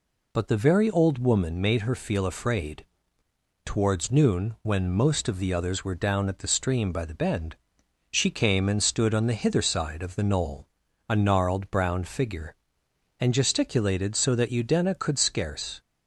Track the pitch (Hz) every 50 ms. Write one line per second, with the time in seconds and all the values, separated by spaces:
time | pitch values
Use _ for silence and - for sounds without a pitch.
0 | _ _ _ _ _ _ _ 117 107 - 120 104 104 143 175 208 214 220 185 170
1 | 160 165 143 120 123 123 117 101 87 80 85 90 95 104 120 117 101 120 127 -
2 | - - 107 98 95 92 - - - 120 120 101 76 76 78 - - _ _ _
3 | _ _ _ _ _ _ _ _ _ _ _ _ _ - - 107 98 98 98 90
4 | - - 123 147 151 123 92 90 98 113 113 _ _ 107 101 95 92 90 90 98
5 | 123 156 151 - - - 98 90 98 92 92 87 87 90 95 92 - 98 92 87
6 | - 101 98 98 98 98 95 _ - - - - - 135 131 120 110 95 82 85
7 | 82 80 82 - 156 190 156 90 80 80 - _ _ _ _ _ _ _ _ _
8 | _ _ - - - 190 - - 123 107 95 95 95 98 104 104 - - - -
9 | 113 110 104 110 113 120 117 - - 226 220 123 - - - 92 80 76 76 80
10 | 92 87 - - 104 101 98 92 85 78 69 69 - _ _ _ _ _ _ _
11 | _ - 113 104 101 101 98 95 92 90 92 98 98 - - 98 92 90 87 92
12 | 90 - - - 135 110 - 80 80 80 - _ _ _ _ _ _ _ _ _
13 | _ _ _ _ 127 123 117 135 131 - - - 277 - - 127 104 101 95 92
14 | 95 104 107 - - 135 123 117 120 - 123 120 117 113 156 170 180 190 185 -
15 | - - 143 - - - - - 87 78 69 - - - - - _ _ _ _
16 | _